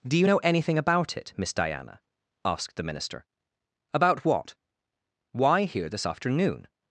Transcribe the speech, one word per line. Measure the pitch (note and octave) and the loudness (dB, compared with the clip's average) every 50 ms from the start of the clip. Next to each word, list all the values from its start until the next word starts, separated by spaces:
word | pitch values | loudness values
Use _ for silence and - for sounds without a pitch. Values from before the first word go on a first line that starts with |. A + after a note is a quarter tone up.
| - | -2
"Do | B2+ D3 | 2 2
you | E3+ F3+ | 4 6
know | F#3+ G3+ - | 6 4 4
anything | - E3+ E3+ E3+ D#3 - D#3+ D#3 | 4 4 2 2 2 2 0 2
about | D3 E3+ E3+ F3 E3+ - - | 2 2 2 2 0 -2 -6
it, | - - - - | -10 -12 -10 -6
Miss | - F#2 - | -6 -6 -2
Diana?" | - - E2+ D#2+ D2+ C2+ C2 G#1+ G1+ - _ _ _ _ _ _ _ _ _ | -2 -2 -2 -2 -4 -6 -10 -14 -18 -20 _ _ _ _ _ _ _ _ _
asked | F#2+ F2 - - - _ | -4 -2 -2 -6 -10 _
the | - E2+ | -8 -6
minister. | D#2+ D2+ C#2+ - - - B1 _ _ _ _ _ _ _ _ _ _ _ _ _ _ | -6 -6 -8 -8 -10 -10 -14 _ _ _ _ _ _ _ _ _ _ _ _ _ _
"About | - C#3+ E3+ F3+ E3 C#3+ - | 0 2 2 2 2 2 2
what?" | E3 C3 E2 - - - _ _ _ _ _ _ _ _ _ _ _ _ _ _ _ | 0 0 0 -2 -8 -20 _ _ _ _ _ _ _ _ _ _ _ _ _ _ _
"Why | - A#2+ B2+ C#3 E3 G3 G#3 | -4 0 2 4 4 2 0
here | F3 - G2+ E2+ D#2 | 0 -2 -4 -4 -4
this | G2+ G2+ - | -6 -4 -4
afternoon?" | E2+ D#2+ - - B2+ C3 D#3 G3 D#3+ D#2 A1+ G1+ _ _ _ _ _ | -6 -6 -4 -2 -2 0 2 0 0 -2 -4 -12 _ _ _ _ _